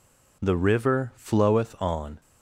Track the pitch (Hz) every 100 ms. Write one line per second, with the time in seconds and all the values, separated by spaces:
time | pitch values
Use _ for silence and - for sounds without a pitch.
0 | _ _ _ _ 95 90 95 113 127 131
1 | 127 - - 107 104 110 113 - 92 80
2 | 73 76 _ _